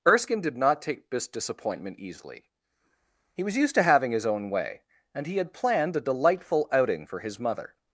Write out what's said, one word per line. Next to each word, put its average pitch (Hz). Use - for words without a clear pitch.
Erskine 220
did 147
not 143
take -
this 123
disappointment 98
easily. 76
He 180
was 202
used 277
to 196
having 139
his 113
own 104
way, 87
and 143
he 190
had 180
planned 180
a 151
delightful 151
outing 110
for 90
his 107
mother. 117